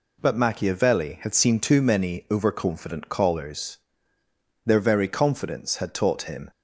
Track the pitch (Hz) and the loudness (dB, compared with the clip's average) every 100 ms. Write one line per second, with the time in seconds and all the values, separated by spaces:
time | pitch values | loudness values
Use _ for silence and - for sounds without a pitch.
0 | _ _ 117 107 120 107 98 92 127 107 | _ _ 0 2 0 0 -2 2 2 2
1 | 76 76 110 - 120 113 - 143 131 101 | -2 -8 -4 2 2 2 4 4 4 2
2 | 90 87 _ 104 104 - 95 82 - 80 | 0 -6 _ 0 0 0 -4 -4 -10 -10
3 | - - 95 82 73 73 - - _ _ | -8 0 0 0 -6 -10 -12 -16 _ _
4 | _ _ _ _ _ _ 113 107 104 104 | _ _ _ _ _ _ 2 4 4 2
5 | 95 - 147 135 - 71 - - 90 - | 0 0 0 0 -6 -8 -6 -6 -6 0
6 | 101 - - 69 69 _ | -2 0 -8 -10 -14 _